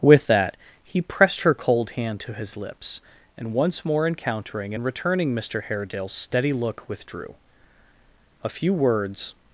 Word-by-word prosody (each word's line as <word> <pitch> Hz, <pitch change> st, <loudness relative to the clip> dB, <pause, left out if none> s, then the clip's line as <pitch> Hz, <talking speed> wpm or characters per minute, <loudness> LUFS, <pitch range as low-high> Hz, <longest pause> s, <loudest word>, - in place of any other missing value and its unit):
With 145 Hz, 0 st, +9 dB
that, -, -, +4 dB, 0.3 s
he 180 Hz, -, -1 dB
pressed 195 Hz, +2 st, +4 dB
her 160 Hz, -4 st, +5 dB
cold 120 Hz, -4 st, +1 dB
hand 115 Hz, -4 st, -4 dB
to -, -, -8 dB
his -, -, -6 dB
lips, -, -, -5 dB, 0.4 s
and 115 Hz, -1 st, -7 dB
once 165 Hz, +9 st, +1 dB
more 155 Hz, 0 st, +1 dB
encountering 110 Hz, -9 st, -4 dB
and 115 Hz, +2 st, -5 dB
returning 170 Hz, +3 st, 0 dB
Mister 110 Hz, -1 st, -4 dB
Haredale's 100 Hz, -2 st, -5 dB
steady 125 Hz, +4 st, +1 dB
look, 120 Hz, -4 st, -3 dB
withdrew. -, -, -10 dB, 1.1 s
A -, -, -2 dB
few 180 Hz, +5 st, 0 dB
words 105 Hz, -, +1 dB
120 Hz, 150 wpm, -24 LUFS, 110-155 Hz, 1.1 s, With